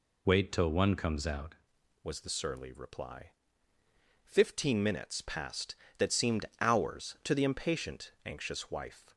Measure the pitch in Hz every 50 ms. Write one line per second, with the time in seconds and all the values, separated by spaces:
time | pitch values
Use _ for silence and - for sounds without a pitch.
0 | _ _ _ _ _ 98 92 98 101 - - - 87 80 78 87 95 101 95 -
1 | - 85 78 73 71 80 73 71 69 80 - _ _ _ _ _ _ _ _ _
2 | _ 82 78 - - - - - - 76 65 65 65 65 65 65 64 - - -
3 | 71 62 64 65 - - _ _ _ _ _ _ _ _ _ _ _ _ _ _
4 | _ _ _ _ _ _ - - 220 - - - - 143 120 104 101 107 98 78
5 | - _ - - - - - 82 71 64 - - - - - _ - - _ -
6 | 104 95 - - - 120 113 104 - - _ _ 107 117 117 107 80 - 76 71
7 | - - - _ _ - 156 139 139 135 135 - - 170 165 151 - - 69 -
8 | - - _ _ _ - 78 76 - - 71 - - - - 76 65 62 - -
9 | - - _